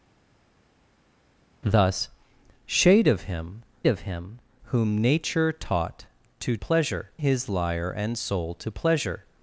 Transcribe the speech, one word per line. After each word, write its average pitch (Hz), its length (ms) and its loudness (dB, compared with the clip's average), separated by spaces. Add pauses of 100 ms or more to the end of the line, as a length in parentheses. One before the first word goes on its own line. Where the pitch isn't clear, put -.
(1600)
Thus, 98 460 2 (560)
shade 196 420 6
of 107 140 2
him 87 400 -6 (240)
of 107 140 2
him, 92 380 -8 (280)
whom 107 360 0
Nature 160 500 0
taught - 540 -4 (340)
To 120 160 -2
pleasure 147 600 -2
his 139 320 0
lyre 87 420 0
and 107 280 -4
soul 87 380 -4
to - 140 -8
pleasure. 143 560 -2 (160)